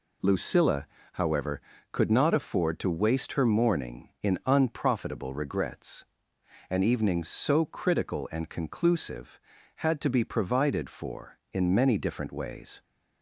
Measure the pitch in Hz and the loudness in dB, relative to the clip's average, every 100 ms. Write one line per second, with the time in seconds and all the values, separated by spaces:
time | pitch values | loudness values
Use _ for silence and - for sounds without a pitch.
0 | _ _ 95 98 - 180 147 71 - _ | _ _ 0 2 2 2 4 0 -4 _
1 | - - 80 76 69 71 - - _ - | -14 -2 0 0 -2 -6 -10 -20 _ -2
2 | 95 117 151 160 - 101 82 80 95 82 | 2 4 4 2 0 0 0 0 -2 0
3 | 107 127 - - 123 107 117 82 64 60 | 0 0 -2 0 2 4 2 0 -2 -10
4 | - _ 101 92 - 139 131 - 135 110 | -16 _ 0 0 2 2 2 0 -2 -2
5 | - 71 65 69 73 98 71 - - - | -4 -6 -6 -4 -4 -2 -4 -6 -16 -18
6 | - _ _ _ _ - - 92 98 120 | -20 _ _ _ _ -20 -2 2 2 4
7 | 107 87 82 - - 147 160 - - 151 | 2 2 -2 -6 0 2 0 -2 0 0
8 | - 78 67 82 80 - 80 - 175 175 | 0 -4 -4 -6 -6 -6 -6 0 0 2
9 | - 60 - - _ - _ - 160 160 | -4 -10 -12 -20 _ -20 _ -4 -2 0
10 | 143 123 - 120 92 123 147 98 69 - | 0 0 0 -2 0 0 2 0 -6 -8
11 | 69 57 58 - _ 95 90 98 135 98 | -10 -8 -14 -20 _ 0 2 4 4 2
12 | 87 - 71 71 64 55 55 - _ _ | -2 -4 -8 -6 -8 -8 -16 -20 _ _
13 | _ _ | _ _